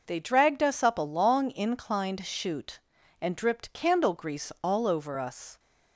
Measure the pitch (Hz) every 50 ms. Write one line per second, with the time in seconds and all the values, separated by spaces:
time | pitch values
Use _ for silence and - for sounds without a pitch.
0 | _ - 180 165 160 - 254 262 285 311 285 - 302 285 269 - - 233 226 -
1 | 151 147 151 165 190 226 254 277 269 254 - - 202 220 247 247 - - 220 202
2 | 190 190 196 190 180 - - - - 190 160 139 - - - - _ _ _ _
3 | _ _ _ _ - 180 175 - 214 233 233 233 - - _ - - 339 359 359
4 | 320 208 170 - - 160 143 143 - - - _ - 180 196 220 233 208 175 156
5 | 147 147 139 135 131 123 - - - - - _ _ _ _ _ _ _ _